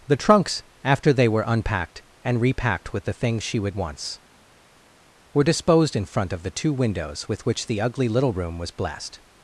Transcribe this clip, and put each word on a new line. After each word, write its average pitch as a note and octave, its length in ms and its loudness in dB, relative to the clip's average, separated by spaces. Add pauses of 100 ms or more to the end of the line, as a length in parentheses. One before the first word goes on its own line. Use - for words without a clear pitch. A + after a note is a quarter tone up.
The C#3+ 80 4
trunks, - 480 4 (200)
after C#3+ 300 4
they B2 140 4
were A2 200 2
unpacked A2 540 -2 (220)
and B2 180 0
repacked A#2+ 520 0
with G#2 120 -6
the G2+ 80 -4
things A2+ 300 -4
she - 160 -4
would G2 160 -2
once, E2 440 -8 (1120)
were C#3+ 120 4
disposed E3 520 4
in G2+ 80 0
front F#2+ 280 -4
of E2+ 100 -8
the F#2 80 -4
two D#3 220 -2
windows F2+ 560 -2
with - 180 -6
which - 220 -2
the G#2 140 -2
ugly B2 280 -2
little B2 240 2
room E2+ 260 -4
was E2+ 120 -8
blessed. - 500 -8 (240)